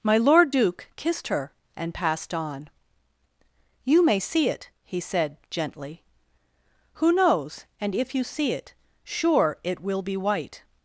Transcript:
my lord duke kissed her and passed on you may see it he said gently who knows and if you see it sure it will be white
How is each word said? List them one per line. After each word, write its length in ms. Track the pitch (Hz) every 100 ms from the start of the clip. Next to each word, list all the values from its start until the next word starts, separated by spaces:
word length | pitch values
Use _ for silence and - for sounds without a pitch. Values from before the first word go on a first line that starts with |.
my 140 | 214 220
lord 340 | 233 330 320
duke 400 | 269 202 - -
kissed 320 | - 330 330 -
her 240 | 160 139 _ _
and 180 | - 165
passed 400 | 165 170 160 -
on 360 | 165 156 139 147 _ _ _ _ _ _ _ _ _ _ _
you 220 | - 320
may 140 | 330 196
see 280 | - 320 269
it 200 | 143 - _
he 140 | _ 180
said 380 | - 185 151 147 _
gently 540 | - 151 - 143 165 _ _ _ _ _ _ _ _ _
who 180 | - 320
knows 540 | 349 370 180 143 - - _
and 160 | 202 196
if 180 | 254
you 100 | 262
see 280 | 247 - 294
it 220 | 151 - _ _ _
sure 540 | - - 330 294 160 -
it 160 | 180 185
will 220 | 190 196
be 160 | 185 190
white 460 | 196 202 135 - _ _